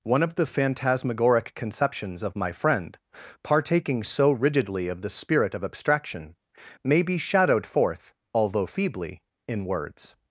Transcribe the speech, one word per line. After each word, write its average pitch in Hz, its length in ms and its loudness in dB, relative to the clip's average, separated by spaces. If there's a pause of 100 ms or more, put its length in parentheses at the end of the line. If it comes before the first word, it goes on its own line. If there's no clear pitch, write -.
One 127 200 2
of 165 100 -2
the 170 140 0
phantasmagoric 127 1040 0
conceptions 104 680 -4
of 98 120 -4
my 92 160 -2
friend, 110 460 -2 (460)
partaking 151 580 2
so 143 300 4
rigidly 110 560 0
of 90 160 -4
the 101 80 -6
spirit 123 420 0
of 95 100 -6
abstraction, 92 720 -4 (480)
may 156 200 4
be 175 160 -2
shadowed 156 480 2
forth, - 460 -2 (200)
although 104 320 0
feebly, 92 600 -6 (240)
in 107 180 -4
words. 87 520 -6 (140)